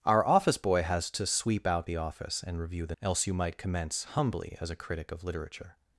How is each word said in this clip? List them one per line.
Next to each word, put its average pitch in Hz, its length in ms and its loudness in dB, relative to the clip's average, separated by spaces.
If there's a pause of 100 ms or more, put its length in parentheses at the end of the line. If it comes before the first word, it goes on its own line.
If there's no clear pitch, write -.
Our 110 220 6
office 175 320 6
boy 92 240 4
has 87 300 0
to 98 160 -4
sweep 107 400 0
out 85 180 2
the 85 140 -4
office - 440 -6
and 87 160 -6
review 82 280 -4
the 82 160 -6
else 95 240 0
you 98 80 0
might 87 240 -2
commence 87 460 -2
humbly 92 580 -2
as 82 80 -6
a 85 60 -6
critic - 360 -8
of 82 100 -10
literature. 85 540 -8 (220)